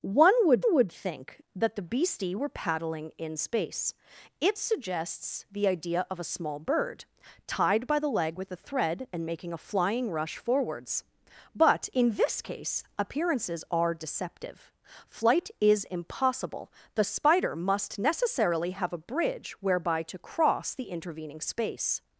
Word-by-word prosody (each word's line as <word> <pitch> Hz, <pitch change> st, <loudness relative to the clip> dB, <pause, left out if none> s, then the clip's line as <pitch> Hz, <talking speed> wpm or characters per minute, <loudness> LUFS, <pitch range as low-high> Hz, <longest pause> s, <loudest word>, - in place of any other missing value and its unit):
One 310 Hz, -, +8 dB
would 300 Hz, -, +5 dB
would 250 Hz, -, +4 dB
think 160 Hz, -9 st, -8 dB
that 225 Hz, +3 st, +1 dB
the 205 Hz, -, -4 dB
beastie 195 Hz, -, -1 dB
were 285 Hz, +8 st, -2 dB
paddling 160 Hz, -2 st, -3 dB
in 160 Hz, -1 st, -7 dB
space. 230 Hz, +9 st, -1 dB, 0.5 s
It 400 Hz, +4 st, +3 dB
suggests 185 Hz, -, -3 dB
the 205 Hz, 0 st, +1 dB
idea 175 Hz, 0 st, 0 dB
of 190 Hz, -, -5 dB
a 175 Hz, -, -6 dB
small 150 Hz, -3 st, -4 dB
bird, -, -, -1 dB, 0.4 s
tied 220 Hz, +5 st, +2 dB
by 295 Hz, +2 st, +2 dB
the 295 Hz, -1 st, 0 dB
leg 165 Hz, -8 st, 0 dB
with 190 Hz, +1 st, -7 dB
a 180 Hz, -, -6 dB
thread 250 Hz, -, -2 dB
and 170 Hz, -2 st, -4 dB
making 170 Hz, +1 st, -5 dB
a -, -, -5 dB
flying 205 Hz, +7 st, 0 dB
rush 155 Hz, -1 st, -3 dB
forwards. 260 Hz, +3 st, -1 dB, 0.5 s
But, 320 Hz, -, +5 dB
in 240 Hz, -2 st, +4 dB
this -, -, +1 dB
case, -, -, -3 dB, 0.2 s
appearances 265 Hz, -, -1 dB
are 170 Hz, -1 st, +2 dB
deceptive: 170 Hz, -, -7 dB, 0.4 s
flight 250 Hz, -, +2 dB
is 210 Hz, -1 st, +6 dB
impossible; 250 Hz, +9 st, -2 dB, 0.2 s
the 215 Hz, -, +4 dB
Spider 305 Hz, -, +3 dB
must 195 Hz, +4 st, -1 dB
necessarily 215 Hz, -, +2 dB
have 185 Hz, -2 st, -3 dB
a 165 Hz, -2 st, -7 dB
bridge 340 Hz, -, -2 dB
whereby 180 Hz, -4 st, +1 dB
to 165 Hz, +3 st, -10 dB
cross 310 Hz, -, +1 dB
the 255 Hz, -, -7 dB
intervening 160 Hz, -3 st, -8 dB
space. 225 Hz, +7 st, -1 dB
195 Hz, 150 wpm, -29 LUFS, 170-260 Hz, 0.5 s, One